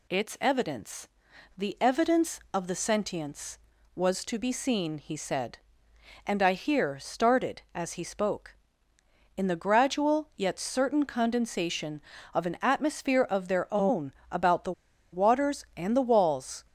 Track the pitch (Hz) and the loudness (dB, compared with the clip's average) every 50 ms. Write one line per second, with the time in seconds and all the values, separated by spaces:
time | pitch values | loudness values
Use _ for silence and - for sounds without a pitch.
0 | _ _ 180 190 220 - - - - 254 277 254 214 165 143 110 87 - - - | _ _ -2 -2 -2 -4 -6 -2 0 0 2 2 -2 -4 -6 -8 -10 -14 -16 -16
1 | - _ _ _ _ _ _ - - _ _ - 196 208 - _ - 247 262 320 | -16 _ _ _ _ _ _ -20 -20 _ _ -6 -6 -6 -2 _ 2 2 4 4
2 | 330 330 330 330 330 - - - - _ - 196 180 175 185 - - - 220 214 | 2 4 4 4 4 2 -2 -12 -12 _ -4 -4 -2 -2 -4 -4 0 0 0 0
3 | 190 - - 170 151 143 147 - - - - _ - _ _ _ _ _ _ 156 | 0 -4 -6 -6 -6 -8 -10 -12 -14 -14 -14 _ -20 _ _ _ _ _ _ 0
4 | 180 185 190 185 - - 247 214 220 254 247 - - 269 240 208 175 156 156 147 | 0 0 0 0 -4 -6 -6 -4 -2 -4 -4 -2 -2 -2 0 0 -2 -4 -6 -8
5 | - - 156 147 - - 160 135 123 110 - - _ _ _ _ _ _ _ _ | -8 -10 -10 -8 -4 -4 -2 -2 -2 -6 -10 -16 _ _ _ _ _ _ _ _
6 | - - - - _ - 208 202 196 185 190 185 - - 302 269 185 143 139 135 | -20 -20 -20 -12 _ -4 0 4 4 4 4 2 -2 0 0 2 0 0 -4 -8
7 | - - - - 226 233 254 254 196 127 - - - _ _ - 170 - - 180 | -12 -14 -2 2 4 4 4 4 0 -4 -8 -10 -18 _ _ -8 -8 -6 -6 -10
8 | 165 - - - 208 208 156 - _ - - _ _ _ _ _ _ _ _ _ | -10 -10 -4 -2 -2 -2 -2 -4 _ -20 -20 _ _ _ _ _ _ _ _ _
9 | _ _ _ _ _ _ _ - 190 190 175 165 - 190 208 226 262 277 - 294 | _ _ _ _ _ _ _ -4 -2 -2 -2 -2 0 4 4 4 4 4 2 0
10 | 285 294 302 311 302 _ _ - 196 185 180 - - - - 262 262 262 294 302 | 2 2 2 2 0 _ _ -2 -2 -2 -2 -2 -8 -6 -2 -2 0 2 2 0
11 | 285 - - 240 233 233 233 240 233 226 - 208 175 170 - - - 151 151 147 | 0 0 -2 -2 0 0 0 0 -2 -2 -2 -4 -2 -2 -4 -6 -6 -8 -8 -10
12 | _ - - - - - - 170 165 175 170 - - 240 277 - 254 302 - - | _ -20 -20 -20 -20 -2 -2 -2 0 0 -4 0 0 0 0 2 0 -4 -4 -2
13 | - 277 262 262 247 - 196 196 185 180 190 180 - - - 208 196 196 262 175 | -2 2 2 2 2 2 0 -2 0 0 0 -2 0 0 0 2 2 2 2 0
14 | 147 135 - - - - - 180 185 180 175 - - 190 175 _ _ _ _ _ | -2 -6 -10 -16 -14 -8 -4 2 4 4 4 4 0 -6 -8 _ _ _ _ _
15 | _ _ - 180 196 214 247 254 285 285 285 - - - - - 165 196 240 269 | _ _ -2 2 4 4 4 4 2 0 -2 -4 -10 -16 -12 -6 -2 2 2 2
16 | 262 233 240 214 185 160 147 131 - - - - - _ | 4 6 6 6 6 4 2 -2 -6 -12 -14 -16 -16 _